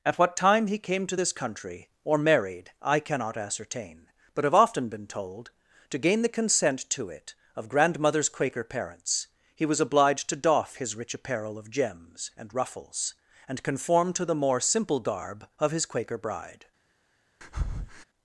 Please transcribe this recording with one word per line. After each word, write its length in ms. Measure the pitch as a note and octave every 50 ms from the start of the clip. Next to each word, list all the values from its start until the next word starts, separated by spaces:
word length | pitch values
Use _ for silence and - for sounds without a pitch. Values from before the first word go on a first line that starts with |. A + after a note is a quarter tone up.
| _
At 140 | D3 D3+
what 200 | - F3 F3 -
time 280 | - F#3 F#3+ G#3 A3+ A3+
he 140 | F#3+ G#3 G#3+
came 260 | - - F#3 F#3+ G3
to 100 | F3+ F#3
this 180 | F3 F3+ -
country, 560 | - - C#3 A#2 G#2 - - F#2 F2 F2+ - _ _ _ _
or 120 | D3 D3+
married, 540 | D3+ D3 D#3 D#3 B2+ G2+ F#2+ F2+ F2 - - _ _
I 200 | - C3+ D3 D3+
cannot 360 | D3 - D#3 C3 A2+ A2 -
ascertain, 720 | A2+ G2+ G#2 - - G#2+ _ - B2+ G#2+ E2+ D#2+ E2 - _ _ _ _ _
but 120 | _ D#3 C#3
have 100 | C#3+ D#3
often 320 | F#3+ A3+ - - D3+ B2+
been 220 | A2 A2+ G#2 G#2 G2+
told, 420 | - A2 G2 F#2 F#2 A2 A#2+ - _ _ _ _ _ _ _ _
to 80 | -
gain 240 | C3+ A#2+ E3+ G3+ A3
the 80 | A#3 A#3
consent 580 | - A3+ A3+ G#3 - - F#3 D3+ C3+ C3 - _
to 180 | - - A#2 F2
it 240 | D#2 C#2 _ - - _ _ _ _
of 140 | A#2 A2 A2
grandmother's 600 | B2+ C#3+ D#3 F3 D#3+ C#3+ D3+ D3+ C#3+ D#3 C3+ -
Quaker 340 | - - D3+ B2+ - B2 A2+
parents, 640 | _ - B2 G2 E2 - _ _ - - - - _ _ _ _ _ _
he 100 | _ D#3+
was 160 | D3+ D#3 C#3
obliged 480 | D#3 B2 C#3+ C#3+ C#3 C#3 C#3+ C3 - -
to 60 | F3
doff 400 | C#3+ C3 E3 D3+ B2+ G#2+ - -
his 200 | - C3+ A2 G#2
rich 200 | A2 A#2+ - -
apparel 420 | - _ - C3 A2 G#2+ G#2+ G#2+
of 140 | G#2+ G#2+ A2
gems 580 | A2+ C#3 C3 G#2+ F#2 E2+ E2 E2 E2 - - - _
and 180 | - A2+ G#2
ruffles, 600 | A2+ B2+ B2+ - - G2 C#2 - - - - - - _ _ _ _ - -
and 160 | - C3 B2
conform 500 | - D#3 C#3 B2+ - - E3+ E3+ F3 F#3 F3
to 100 | - F3+
the 100 | D#3 E3
more 240 | D3+ C#3 C3+ B2+ B2
simple 400 | - - - A3+ G#3+ - D#3 C3
garb 480 | G#2 B2+ G#2+ F#2 F#2 F2+ G#2 G#2+ - _ _ _
of 100 | D3+ D3
his 160 | D#3 E3 D#3
Quaker 320 | - - B2+ G#2+ - A#2 G#2+
bride. 480 | - A2+ G2 E2+ D#2+ E2 E2 _ - _ _ _ _ _ _ _ _ _ _ _ _ _ _ _ - - - - - - - - - - - - - _ _ _